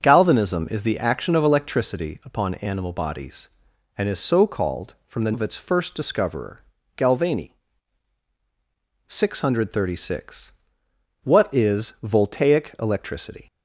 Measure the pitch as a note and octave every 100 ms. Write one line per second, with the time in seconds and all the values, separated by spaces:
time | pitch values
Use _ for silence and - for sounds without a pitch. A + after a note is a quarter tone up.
0 | C#3+ D3+ F3+ B2+ G2+ F2 E2 A2 A2 G#2+
1 | A#2 B2+ - E3 D3+ C#3+ C#3+ B2+ - F2+
2 | D#2 D#2 - - F#2+ - G#2 G2 F2+ F2
3 | D#2+ D2 C2+ - - _ _ _ _ -
4 | G2+ F#2+ - F3 G#3 - D#2+ C2 - _
5 | _ B2 A2 A#2 G#2+ - - F3+ E3+ -
6 | A2+ - F#2 D2 G#1+ - _ _ _ -
7 | B2+ B2+ F3 A#2 D2 _ _ _ _ _
8 | _ _ _ _ _ _ _ _ _ _
9 | _ - G#3 - C#3+ A#2 A2 G#2 F#2 F2
10 | - - - - - _ _ _ _ _
11 | _ _ C3 F#3 - C#3 G#2+ G#2 A2 _
12 | A2 G#2+ G#2 - C#3+ D3 - - A2 G2+
13 | - - - - - _